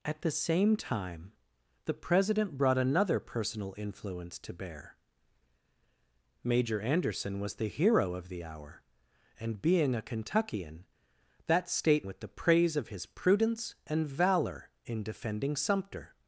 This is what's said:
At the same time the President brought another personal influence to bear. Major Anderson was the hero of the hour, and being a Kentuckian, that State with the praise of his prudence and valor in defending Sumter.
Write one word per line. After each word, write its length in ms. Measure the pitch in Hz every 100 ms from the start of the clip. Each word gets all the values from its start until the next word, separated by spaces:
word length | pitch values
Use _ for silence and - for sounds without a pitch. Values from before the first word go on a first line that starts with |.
At 180 | - -
the 80 | 160
same 460 | - - 170 208 214
time 560 | - 110 92 82 92 _ _ _ _ _
the 80 | -
President 640 | 147 - 180 196 208 208 135
brought 200 | 135 127
another 420 | 127 151 196 117
personal 560 | - 117 104 110 98 101
influence 600 | 104 - 101 90 87 -
to 140 | -
bear. 440 | 87 92 76 - - _ _ _ _ _ _ _ _ _ _ _ _ _ _
Major 380 | 123 120 117 107
Anderson 580 | 110 165 143 95 101 98
was 160 | 104
the 120 | - 107
hero 480 | - 190 214 95
of 120 | 90 87
the 160 | 87
hour, 380 | 82 78 73 - _ _ _ _ _ -
and 220 | 117 104
being 320 | 160 180 143
a 60 | 120
Kentuckian, 840 | - 113 107 214 220 104 78 80 - _ _ _ _ _
that 240 | - 170 175
State 340 | - 160 151 98
with 140 | 92
the 80 | 104
praise 480 | - - 165 170 147
of 120 | 117
his 180 | 95 -
prudence 680 | - 180 196 220 226 - - -
and 200 | 156 151
valor 640 | 135 180 185 110 73 - _
in 180 | - 113
defending 540 | 104 104 110 107 135 147
Sumter. 580 | - 196 185 85 - _